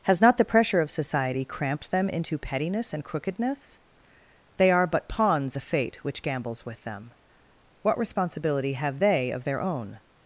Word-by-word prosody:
"Has 190 -2 +4
not 240 +2 +9
the 235 - +5
pressure 225 -5 +4
of 155 - -2
society 135 -4 0
cramped 145 +2 -5
them 185 +1 +1
into 165 -3 -3
pettiness 175 - -3
and 150 -1 -5
crookedness? 195 - -5 0.8
They 185 -1 +7
are 180 0 +5
but 160 -1 -2
pawns 160 - +1
the 140 - -5
fate 135 -5 -3
which 140 - -5
gambles 120 -5 -5
with 120 -1 -12
them. 115 +1 -11 0.7
What 215 +1 +2
responsibility 160 - -1
have 140 0 -4
they 180 -12 +3
of 125 - -7
their 135 -1 -2
own?" 145 - -5
155 Hz, 170 wpm, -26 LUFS, 135-190 Hz, 0.8 s, not